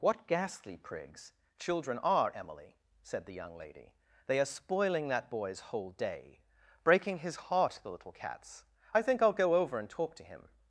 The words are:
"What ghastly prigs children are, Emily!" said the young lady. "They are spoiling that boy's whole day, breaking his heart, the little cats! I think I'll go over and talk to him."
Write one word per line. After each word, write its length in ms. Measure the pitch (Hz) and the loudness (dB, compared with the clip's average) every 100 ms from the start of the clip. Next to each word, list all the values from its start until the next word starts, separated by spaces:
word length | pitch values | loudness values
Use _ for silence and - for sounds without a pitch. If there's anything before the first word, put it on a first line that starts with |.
"What 240 | 170 226 | 2 0
ghastly 520 | - 170 190 - 104 85 | -2 -2 0 -6 -12 -14
prigs 560 | - 85 69 80 - _ _ _ | -10 -10 -10 -16 -20 _ _ _
children 400 | - 170 139 120 | -2 0 0 -2
are, 320 | 165 185 110 | 2 4 2
Emily!" 420 | 107 90 76 78 _ _ _ | -2 -12 -14 -16 _ _ _
said 240 | - 110 87 | -8 -6 -6
the 80 | |
young 200 | 90 87 | -10 -10
lady. 380 | 82 80 69 57 _ _ _ | -12 -14 -16 -20 _ _ _
"They 140 | - 135 | -2 2
are 200 | 139 - | 2 -2
spoiling 500 | - 190 202 165 147 | -4 2 2 2 2
that 200 | 123 - | 0 0
boy's 400 | 117 98 95 - | -4 -4 -6 -6
whole 220 | 117 95 | -6 -6
day, 500 | 90 107 78 65 67 _ _ - - | -4 -4 -4 -12 -20 _ _ -20 0
breaking 360 | - 185 202 180 | 6 6 4 -4
his 160 | 170 | -6
heart, 440 | 156 - 185 160 - | -8 0 2 2 0
the 80 | 104 | -12
little 200 | 87 92 | -12 -14
cats! 540 | - - - - - _ _ - | -8 -8 -8 -14 -20 _ _ 0
I 80 | 220 | 0
think 180 | 226 247 | 2 4
I'll 100 | 220 | 4
go 220 | 190 185 | 4 4
over 240 | 170 160 123 | 4 2 -2
and 100 | 104 | -6
talk 280 | - 160 | -4 -6
to 80 | - | -6
him." 260 | - 80 - _ _ | -16 -18 -18 _ _